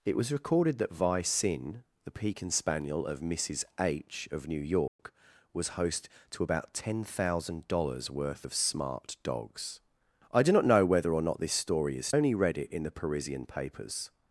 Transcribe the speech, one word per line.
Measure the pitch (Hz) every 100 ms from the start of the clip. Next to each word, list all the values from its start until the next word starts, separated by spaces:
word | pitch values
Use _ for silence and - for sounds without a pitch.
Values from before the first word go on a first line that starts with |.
It | - 87
was | 120
recorded | 143 - 165 165 127
that | 107
Vi | 82 90 90
Sin, | 90 - 104 73 65 113 _ _
the | -
Pekin | - 107 98 90
Spaniel | - - 78 73 76
of | 73 71
Missus | 85 82 - 73 - -
H | 92 76 - - -
of | 78 73
New | 78
York, | 73 90 73 _ - _ - - _
was | 87 85 -
host | 85 82 - - _
to | -
about | 85 82 -
ten | - 110 110
thousand | 107 - 92 85 82 82 -
dollars | 87 76 64 62
worth | 67 71 69
of | 65
"smart" | - - 78 67 64 - -
dogs. | - 60 53 - - - _ _ _ _ _
I | 120
do | 143
not | 202 123
know | 110 92
whether | 90 82
or | 80
not | 82 -
this | 80
story | - - 80 73 65
is | -
only | 147 147
read | 107 92 73
it | 69
in | 85
the | 76
Parisian | - 80 73 69 67 62
papers. | - 67 - 52 - - _ _